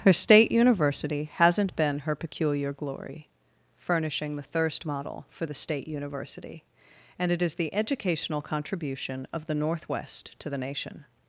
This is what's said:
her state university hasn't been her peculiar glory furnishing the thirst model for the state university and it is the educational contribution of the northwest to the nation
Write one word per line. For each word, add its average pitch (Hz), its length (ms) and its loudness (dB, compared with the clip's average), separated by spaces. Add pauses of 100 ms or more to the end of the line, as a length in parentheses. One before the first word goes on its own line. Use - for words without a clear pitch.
her 190 100 10
state - 380 8
university 151 840 2
hasn't 175 400 4
been 147 240 0
her 151 160 -4
peculiar 147 580 -2
glory 143 540 -10 (500)
furnishing 156 580 -2
the 143 60 -6
thirst 160 460 -2
model 139 440 -6
for - 140 -6
the 147 80 -6
state - 360 -2
university 143 760 -8 (540)
and 180 120 0
it 170 120 0
is 170 140 0
the 165 180 -2
educational 185 680 -2
contribution 147 920 -6
of 156 120 -6
the 160 80 -2
northwest 151 840 -2
to - 100 -10
the 139 80 -4
nation 139 480 -6 (240)